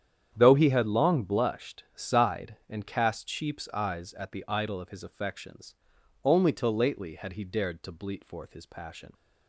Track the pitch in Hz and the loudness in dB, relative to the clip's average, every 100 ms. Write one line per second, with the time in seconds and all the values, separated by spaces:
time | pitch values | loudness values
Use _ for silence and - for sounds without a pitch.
0 | _ _ _ 110 120 139 151 131 113 107 | _ _ _ 8 8 10 6 4 2 2
1 | 160 160 92 101 120 - - - _ - | 4 2 0 0 0 -4 -16 -20 _ -14
2 | - 120 113 87 - 110 _ 107 - - | 0 2 2 0 -10 -16 _ -10 -6 0
3 | 113 - - - 151 147 - 104 104 85 | 0 0 -10 -8 -8 -8 -8 -4 -4 -6
4 | 95 - 98 98 - 104 107 95 90 98 | -10 -12 -10 -10 -6 -4 -4 -6 -8 -14
5 | 87 _ 101 - - - - _ _ _ | -14 _ -8 -6 -18 -18 -20 _ _ _
6 | _ _ 135 175 180 - 117 110 127 - | _ _ 2 4 4 2 -2 2 0 -2
7 | 90 78 98 87 95 107 95 82 - 82 | -10 -10 -10 -8 -6 -4 -4 -6 -12 -10
8 | 101 98 _ 85 - 82 - - 82 - | -8 -8 _ -14 -12 -18 -16 -14 -14 -14
9 | - _ _ _ | -20 _ _ _